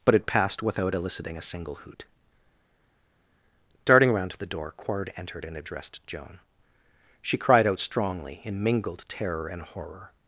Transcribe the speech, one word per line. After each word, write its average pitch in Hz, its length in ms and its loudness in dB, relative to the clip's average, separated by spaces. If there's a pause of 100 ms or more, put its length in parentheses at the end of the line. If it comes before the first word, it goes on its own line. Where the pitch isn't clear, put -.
But 117 120 6
it 104 100 4
passed - 380 2
without 98 320 0
eliciting 85 420 -4
a 78 60 -8
single 82 340 -8
hoot. - 300 -18 (1800)
Darting 131 260 8
round 92 200 0
to - 80 -16
the 98 80 -6
door, 78 300 -8
Quard 98 400 -6
entered 85 280 -10
and 80 120 -10
addressed - 500 -12
Joan. 78 320 -12 (840)
She - 160 -2
cried 117 300 6
out 95 120 2
strongly 90 640 -4
in 101 200 -4
mingled 104 440 0
terror 82 400 -4
and 87 140 -8
horror. 92 500 -12 (160)